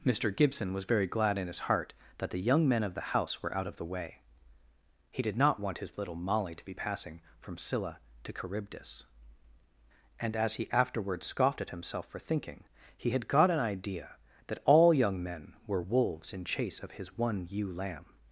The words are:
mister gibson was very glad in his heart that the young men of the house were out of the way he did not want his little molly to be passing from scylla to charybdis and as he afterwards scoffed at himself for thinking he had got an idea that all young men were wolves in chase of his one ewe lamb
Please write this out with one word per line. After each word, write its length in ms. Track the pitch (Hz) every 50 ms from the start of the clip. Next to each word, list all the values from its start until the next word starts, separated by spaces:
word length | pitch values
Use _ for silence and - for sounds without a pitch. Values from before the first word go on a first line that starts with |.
| -
mister 280 | 135 113 - - 107
gibson 420 | 95 - 151 139 - - - 92 95
was 120 | 98 95
very 200 | - 120 107 98
glad 320 | 90 - 113 110 104 101
in 100 | 98 92
his 120 | 87 85 -
heart 340 | - - 110 90 80 - - - - - -
that 140 | - 101 92
the 80 | - 92
young 280 | 95 113 131 165 165
men 160 | 139 123 113 110
of 120 | 98 90
the 180 | 95 - -
house 320 | - 117 87 - - - -
were 120 | 87 -
out 120 | 95 95
of 80 | 95 -
the 80 | - 85
way 360 | 82 92 90 85 82 - _ _ - - - _ - - - _ - _ _ _ _ _ _ _ _
he 100 | - -
did 140 | 113 110 95
not 240 | 113 139 151 - -
want 200 | 101 98 90 -
his 180 | 101 92 -
little 180 | - 101 92 82
molly 400 | 85 87 95 101 110 98 85 85
to 80 | - -
be 100 | 95 92
passing 480 | - - 107 101 - - 82 80 85 _ - -
from 200 | - - - 87
scylla 420 | 80 - - 131 113 98 85 82 - - - - - -
to 80 | -
charybdis 720 | - - - 90 92 107 104 - - - - - - - - _ - - - - - - _ - - - _ _ _ _ _ _ _ _ _ _ _
and 200 | - 113 110 107
as 180 | 110 110 110 -
he 160 | - 107 -
afterwards 560 | - 120 127 - - 117 95 98 92 85 -
scoffed 320 | - - - 127 135 - -
at 120 | - -
himself 360 | - 87 87 - - 90 -
for 120 | - - 92
thinking 440 | - - 165 147 - - 73 - - _ _ - - - -
he 140 | _ - 123
had 160 | 110 127 113
got 240 | - - 143 175 185
an 80 | 170 151
idea 560 | 123 110 101 95 95 104 95 85 73 - - _ _ _ _ - _
that 160 | - 110 - _
all 300 | - 147 160 170 170 165
young 280 | 139 120 101 95 92
men 360 | 87 90 87 80 78 - - - -
were 140 | - 101 90
wolves 520 | 87 92 110 131 123 98 82 80 - -
in 120 | - 92 87
chase 400 | - - - 127 95 - - -
of 80 | 90
his 260 | - - 95 - -
one 300 | - 117 120 107 95 87 85
ewe 240 | 95 104 104 95 87
lamb 320 | 87 98 98 85 78 - - - - _ -